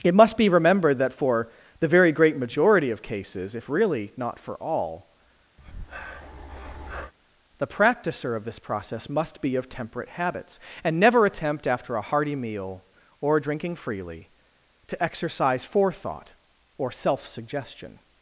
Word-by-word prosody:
It 175 -1 +4
must 225 +1 +8
be 220 -4 +5
remembered 170 -4 +5
that 130 -1 +1
for 120 -4 0 0.3
the 165 - +2
very 175 +1 +7
great 155 0 +4
majority 140 - +4
of 110 -1 -7
cases, 100 -2 -8
if 115 +2 -11
really 135 - 0
not 120 -2 -6
for - - -11
all, 80 -1 -5 2.5
the - - -2
practicer 200 - +1
of 105 - -10
this 115 - -9
process 110 +2 -7
must 155 +3 -4
be 135 -3 -2
of 130 0 -3
temperate 120 -1 -10
habits, 175 0 -6 0.2
and 165 -1 0
never 235 +1 +7
attempt 155 -6 -2
after 125 0 -2
a - - -2
hearty 145 0 -1
meal, 100 -7 -8 0.4
or 150 +1 +3
drinking 155 +4 -5
freely, 90 - -10 0.6
to - - -9
exercise 130 -1 -1
Forethought 195 -4 -2 0.4
or - - -4
Self - - -2
Suggestion. 120 +3 -10
145 Hz, 140 wpm, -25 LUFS, 115-170 Hz, 2.5 s, must